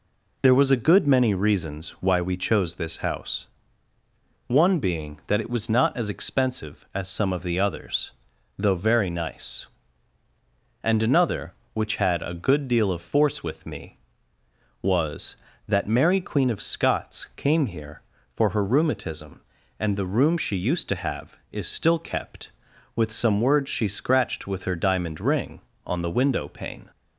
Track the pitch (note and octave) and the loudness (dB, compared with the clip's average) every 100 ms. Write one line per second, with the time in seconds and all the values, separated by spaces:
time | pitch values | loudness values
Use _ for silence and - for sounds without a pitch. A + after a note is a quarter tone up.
0 | _ _ _ _ C3 C3 C3+ C3 B2+ F#3 | _ _ _ _ 4 6 6 4 6 6
1 | D3 C3 A#2+ F#2+ G#2 G2 D#2+ D2 - - | 6 4 4 2 2 2 0 -8 -10 -2
2 | F#2 F2+ F2+ F#2 - G#2+ F2 - E2 - | 0 2 0 -4 0 2 0 -4 -4 -2
3 | F2 D2+ - - - _ _ _ _ _ | -2 -4 -8 -10 -12 _ _ _ _ _
4 | _ _ _ _ _ B2+ F3+ F3+ G2+ E2 | _ _ _ _ _ 2 4 2 0 -2
5 | D2+ D2+ - G#2 - A#2+ - A2+ D#3 B2+ | -6 -12 -2 -2 0 -4 0 2 2 -2
6 | G#2 G2+ - - C3 B2 D2+ D2+ - G2 | -4 -4 -4 0 0 -2 -8 -14 -8 -6
7 | F#2+ - G2 F2+ F2 F2 G2+ D#2 - - | -4 0 0 0 -2 0 0 -2 -8 -8
8 | - _ _ _ _ - G#2 F2+ G#2 A#2 | -8 _ _ _ _ -2 0 2 2 2
9 | F#2 F2 D#2+ - - - - _ _ _ | 0 -2 -4 -4 -4 -4 -6 _ _ _
10 | _ _ _ _ _ _ _ _ A2+ A2+ | _ _ _ _ _ _ _ _ 0 2
11 | A2 D#3 D#3 D#2 D#2+ _ _ A2 A2 - | 4 2 2 -2 -6 _ _ -4 -2 0
12 | F#2+ F2 - F2 F2 D3 C3+ A#2 G2+ E2+ | 0 0 -4 -4 0 0 2 0 2 -2
13 | - D3 D3+ - E2 - E2 D2 - _ | -2 2 2 0 -8 -8 -10 -10 -12 _
14 | _ _ _ _ _ _ _ _ G2 F2+ | _ _ _ _ _ _ _ _ 0 2
15 | D#2+ D2+ - - - _ - G2+ - A#2 | 0 -2 -6 -8 -20 _ -2 0 2 2
16 | D#3+ F#3+ F#3 C#3+ B2+ G#2+ - - C#3 F#2 | 2 0 0 0 0 0 -4 0 0 0
17 | - - - - C#3 E3 B2+ F2 D2 D2+ | -4 -10 -10 -4 0 2 0 -4 -10 -14
18 | _ _ _ - G#2+ G#2 G2 C3 E3 - | _ _ _ -2 0 2 2 2 2 -2
19 | - D#2 D2 D2+ _ _ _ _ G#2 G2+ | -6 -8 -10 -16 _ _ _ _ -2 0
20 | F#2 G#2 D3 E3+ - F#2+ G2 F3 - F#2 | 0 2 2 2 -2 -2 0 -2 -2 -2
21 | D#2+ D2 D2 - _ G#2+ F#2+ - D#3+ E3 | -2 -6 -12 -20 _ -6 -4 0 0 0
22 | - - - - - _ _ - _ - | -2 -6 -6 -16 -18 _ _ -20 _ -2
23 | A2 - A2+ G#2 B2 D3 C3+ - G#2 - | -2 2 2 2 2 2 0 -2 -2 -2
24 | - C3 A#2+ - - F#2+ - F2 F#2+ F#2 | 0 0 0 -6 -6 -4 -2 0 0 0
25 | E2+ D#2 G#2+ D3 D2 D#2 _ _ - F2 | -2 -2 -2 0 -4 -12 _ _ -6 -2
26 | E2+ G2+ C#3 G2 C#2 - - G1+ - _ | 0 2 2 0 -4 -10 -10 -10 -16 _
27 | _ | _